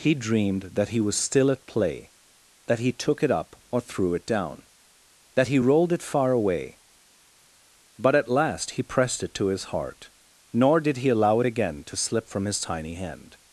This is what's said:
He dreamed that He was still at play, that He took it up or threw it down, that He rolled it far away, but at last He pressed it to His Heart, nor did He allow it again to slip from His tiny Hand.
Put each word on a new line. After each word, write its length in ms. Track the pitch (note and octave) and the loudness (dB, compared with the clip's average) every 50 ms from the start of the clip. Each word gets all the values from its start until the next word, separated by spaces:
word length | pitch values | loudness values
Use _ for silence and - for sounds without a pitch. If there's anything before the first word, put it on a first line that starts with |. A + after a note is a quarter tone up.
He 140 | - D3+ D#3+ | 4 2 2
dreamed 560 | C3+ A#2 A2 A2+ A2 G#2 G2 F#2+ F#2+ F#2 F2+ - | 2 0 0 2 2 2 2 0 -2 -4 -4 -2
that 160 | G#2 G#2 - | -2 -2 0
He 100 | A#2 A#2 | 0 0
was 160 | G#2+ G#2 G2 | 0 0 0
still 360 | - - - - C#3 C3 C#3 | -2 -4 2 2 4 4 4
at 160 | C3+ - _ | 2 -2 _
play, 420 | - - A2+ G2 E2 C#2 A#1+ - - _ _ _ _ _ _ _ _ _ _ _ | -6 -2 0 0 0 -2 -6 -14 -20 _ _ _ _ _ _ _ _ _ _ _
that 140 | - A#2+ A2+ | -2 -2 0
He 120 | A#2+ B2+ | 0 -2
took 300 | A#2 - - D3+ D3 - | -2 -2 -2 -2 0 0
it 80 | D#3 C3+ | 2 0
up 260 | G#2+ D#2+ D2+ _ - - _ _ | 0 -2 -2 _ -16 -20 _ _
or 100 | - B2 | -4 -4
threw 360 | A#2+ - - - F#2+ F2 F2 | -4 -4 -4 -2 0 0 0
it 100 | E2+ - | -2 -2
down, 380 | - A#2 G#2 F2+ D2+ C#2 - - _ _ _ _ _ _ _ _ _ _ _ _ _ _ | -2 -2 -2 -2 -6 -8 -14 -20 _ _ _ _ _ _ _ _ _ _ _ _ _ _
that 140 | B2+ C3 A#2+ | 0 2 4
He 100 | C#3 | 2
rolled 340 | C3+ A#2+ B2+ C#3+ D#3+ F3 E3+ | 2 4 4 4 4 4 2
it 220 | F3 D#3+ - - | 0 -4 -4 -2
far 180 | - D3 C3 C3 | -2 0 2 2
away, 480 | B2+ A#2+ G#2 G2 F2 D2+ C2 B1+ - _ _ _ _ _ _ _ _ _ _ _ _ _ _ _ _ _ _ _ _ _ _ _ _ | 2 2 2 0 0 -2 -4 -10 -14 _ _ _ _ _ _ _ _ _ _ _ _ _ _ _ _ _ _ _ _ _ _ _ _
but 160 | - G#2+ C3 C#3 | 2 2 4 4
at 240 | D3 - - B2 | 4 2 2 0
last 400 | C3+ D#3 D3 F#2+ - - - - | 0 0 0 -2 -6 -8 -8 -6
He 60 | - B2 | -6 -6
pressed 400 | - - C3 B2+ B2 - - - | 0 2 2 2 2 0 -6 -8
it 100 | F2 _ | -8 _
to 140 | - G#2 | -2 -2
His 260 | F#2+ F#2+ F#2 - - - | 0 -2 -2 -6 -6 -6
Heart, 380 | E2+ C#2+ B1+ - _ - - _ _ _ _ _ _ _ _ - | -6 -6 -6 -12 _ -20 -20 _ _ _ _ _ _ _ _ 2
nor 260 | A2+ B2+ C3+ D#3+ E3 | 4 4 4 4 4
did 180 | D3+ D3+ C#3 | 2 0 -2
He 120 | B2+ B2+ C3+ | 0 0 2
allow 300 | A#2+ A2 G#2+ G#2 A2 A#2 | 2 4 4 4 4 2
it 80 | B2 | 2
again 400 | B2+ A2+ A#2+ G#2+ F2 D2+ C#2+ C#2+ | 0 0 -2 -2 -2 -4 -8 -14
to 100 | - - | -12 -8
slip 320 | - - - A#2+ A2 - | -6 -6 -2 -2 -4 -4
from 160 | - - G#2 G2 | -4 -6 -4 -4
His 160 | G#2 G2+ - | -2 -4 -4
tiny 360 | - - E2+ D#2+ D#2 D#2 E2+ | -6 -6 -6 -6 -6 -10 -10
Hand. 420 | F2 F#2+ E2+ C#2 A#1 - - - _ _ _ | -10 -10 -10 -10 -14 -18 -20 -20 _ _ _